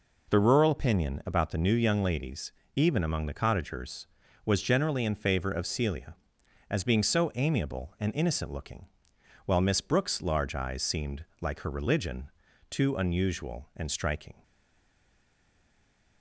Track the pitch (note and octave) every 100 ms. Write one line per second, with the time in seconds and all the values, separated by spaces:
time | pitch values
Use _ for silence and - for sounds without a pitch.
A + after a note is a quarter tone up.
0 | _ _ - G#2 G#2+ C#3 D#3 D3 B2+ G2+
1 | D2+ C2+ - F2 D#2 D#2+ F2+ A#2 A2+ G#2
2 | F#2+ D#2 C2 C#2 - _ _ - E3 B2+
3 | D#2+ D#2+ D2+ - A2+ G2+ C#2+ C2 B1+ -
4 | - _ _ _ - G2+ - B2+ D#3 C3+
5 | A2+ G2+ G2+ F#2+ F#2+ F2 - - A2+ D2+
6 | - - _ _ _ _ _ G#2 B2 A2
7 | G2+ E3 E3+ - C#3+ C#3+ C#2+ B1+ C2 _
8 | G#2+ - E3+ - C#2 C#2 - - F2+ _
9 | _ _ _ - - F2+ F#2+ G2 - E3+
10 | F#3+ - E2 D#2 C#2 C#2 C2 C2 - D#2+
11 | C#2+ C#2+ - _ D#2+ D#2 - C#2+ D2+ D3+
12 | F2+ B1+ C2+ _ _ _ _ - C#3 -
13 | F2+ F2 F#2+ F2 C2 A#1 - - D2+ -
14 | D#2 D2+ - - _ _ _ _ _ _
15 | _ _ _ _ _ _ _ _ _ _
16 | _ _